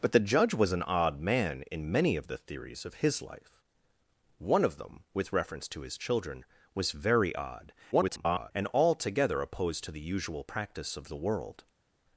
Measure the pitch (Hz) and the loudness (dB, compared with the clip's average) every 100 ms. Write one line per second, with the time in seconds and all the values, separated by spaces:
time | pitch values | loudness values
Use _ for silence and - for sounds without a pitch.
0 | - 123 101 135 226 120 98 90 78 87 | 6 4 6 4 4 4 4 4 0 4
1 | 82 71 85 127 92 67 - 82 76 110 | 2 2 0 2 0 -4 -8 -6 0 2
2 | 175 82 - - - 69 - - - - | 2 0 -4 -10 -8 -10 -10 -10 -12 0
3 | 151 - - - - _ _ _ _ _ | 0 0 -8 -14 -18 _ _ _ _ _
4 | _ _ _ _ 82 180 135 71 - - | _ _ _ _ 0 2 2 -2 -14 -14
5 | - 95 92 92 78 78 - 78 65 - | -6 -4 0 0 0 -8 -10 -10 -8 -8
6 | - 120 80 65 - _ _ 95 90 73 | 0 0 0 -10 -14 _ _ -4 -4 -2
7 | 92 117 92 - 69 62 - _ - 156 | 2 4 4 0 -8 -10 -16 _ 2 2
8 | 185 - - 90 - 104 101 127 165 156 | 2 0 0 -2 -2 -4 0 4 4 4
9 | 110 104 135 71 71 - 90 80 - 78 | 0 0 2 0 -2 -2 -2 -2 -8 -8
10 | 78 95 87 76 - 107 104 - 78 - | -4 -4 -4 -6 -6 -6 -6 -8 -8 -10
11 | 73 76 90 104 55 - _ _ _ _ | -8 -4 -2 -2 -4 -12 _ _ _ _
12 | _ | _